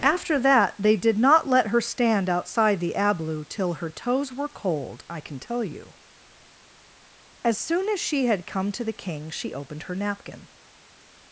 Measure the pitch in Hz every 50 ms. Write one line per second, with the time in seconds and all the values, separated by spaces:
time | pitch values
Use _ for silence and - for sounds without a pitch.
0 | - 269 339 359 - - 320 269 233 269 277 240 202 - - - 196 214 220 185
1 | 196 226 208 214 226 262 - - - 269 254 254 226 - 208 240 226 - - -
2 | 240 226 220 202 185 185 175 175 - - - 233 220 214 202 170 170 170 - -
3 | 202 208 202 160 160 156 156 151 147 - - - 190 175 165 - 170 160 - -
4 | - 240 247 269 285 254 247 254 285 294 - - - 190 160 147 131 92 101 123
5 | - - 170 160 - - 147 131 - - 233 247 233 170 - 92 90 - - -
6 | - - - - - - - - - - - - - - - - - - - -
7 | - - - - - - - - - 240 214 - - - 330 359 381 415 427 339
8 | - - 302 277 262 240 220 175 170 - - 196 190 208 196 - 233 220 214 -
9 | - 190 160 147 151 160 - - - - - 139 143 - 147 156 - - 180 190
10 | 202 208 202 - - - - - - - - - - - - - - - - -
11 | - - - - - -